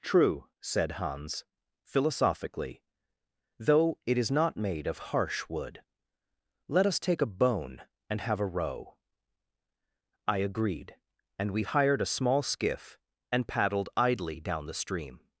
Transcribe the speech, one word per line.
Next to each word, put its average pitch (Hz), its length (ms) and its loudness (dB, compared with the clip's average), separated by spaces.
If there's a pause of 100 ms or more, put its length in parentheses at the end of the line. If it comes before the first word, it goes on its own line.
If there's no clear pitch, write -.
"True," 110 480 2 (100)
said 80 340 -2
Hans, 73 520 -6 (380)
philosophically, 110 1000 -2 (720)
"though 151 480 4
it 123 120 2
is 120 120 2
not 151 280 2
made 90 280 -2
of 82 120 -2
harsh - 500 -2
wood. 76 360 -6 (840)
Let 180 180 4
us 196 140 0
take 175 220 0
a 143 40 4
bone 95 580 0 (260)
and 110 120 -2
have 107 180 -2
a 104 60 2
row." 80 520 -4 (1300)
I 104 120 0
agreed, 98 580 -2 (420)
and 101 120 -2
we 107 120 0
hired 139 380 2
a - 40 2
small 131 360 0
skiff - 580 -4 (320)
and 123 160 0
paddled 101 480 0
idly 98 440 0
down 78 260 -4
the 78 80 -8
stream. 76 480 -6 (180)